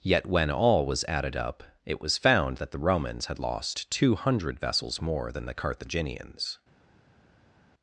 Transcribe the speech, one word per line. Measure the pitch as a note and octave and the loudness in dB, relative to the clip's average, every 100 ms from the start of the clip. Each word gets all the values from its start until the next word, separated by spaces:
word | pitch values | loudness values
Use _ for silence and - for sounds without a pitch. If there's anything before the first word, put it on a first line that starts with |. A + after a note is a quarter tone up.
Yet | G2 E2+ | 4 2
when | - F2+ D2+ | 4 2 4
all | C#2+ A#2+ F#2+ | 4 6 6
was | C#2 C2+ | 4 -2
added | - D#2 C2+ | -2 -2 -2
up | B1+ A#1+ - - _ | -2 -4 -8 -20 _
it | - D#2 | -6 -4
was | - - | -2 2
found | C3 A#2 C2+ B1+ | 4 6 4 -2
that | - | -6
the | C#2 | 0
Romans | D#2+ F2+ B1+ A#1 | 2 2 0 -6
had | - - | -8 -4
lost | B1 A1+ - - - | -4 -4 -6 -8 -6
two | - C3+ | 2 2
hundred | G2+ C3+ B2 D#2+ B1 | 4 2 0 -2 -4
vessels | B1 A#1 A#1+ - | -2 -2 -4 -4
more | D#2+ D2+ A#1+ | -2 -2 -4
than | B1+ | -6
the | A#1+ | -8
Carthaginians. | B1 D2+ - - E2 D2 A#1+ - - - - _ _ _ _ _ _ _ _ _ _ _ _ | -4 -4 -4 -4 -2 -2 -6 -12 -10 -10 -10 _ _ _ _ _ _ _ _ _ _ _ _